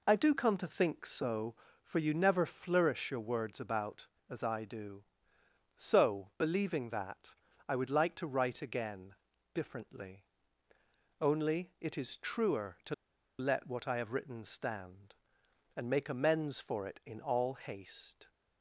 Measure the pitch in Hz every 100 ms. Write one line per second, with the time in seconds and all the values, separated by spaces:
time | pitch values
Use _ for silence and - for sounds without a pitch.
0 | - 208 311 285 240 185 170 - 175 151
1 | - - 127 110 113 - - _ _ 170
2 | 151 156 190 180 165 - - 180 165 120
3 | - 127 110 120 110 - 110 110 104 -
4 | - _ _ 123 120 110 110 113 104 98
5 | _ _ _ _ _ _ _ - - 208
6 | 131 98 92 _ 156 185 196 165 120 110
7 | 95 - - - _ _ - 131 127 147
8 | 165 - 160 131 127 - 135 127 110 98
9 | 95 - _ _ _ - 147 - - -
10 | 95 98 _ _ _ _ _ _ _ _
11 | _ _ 147 151 151 160 180 _ 160 -
12 | 127 - - - 220 123 101 - - 151
13 | _ _ _ - 131 131 - 123 135 120
14 | 110 127 - 117 104 - 127 104 92 92
15 | 98 - _ _ _ _ _ - 120 139
16 | - 127 147 160 151 131 - 113 98 -
17 | - 107 151 123 127 131 - 101 92 -
18 | - - - _ _ _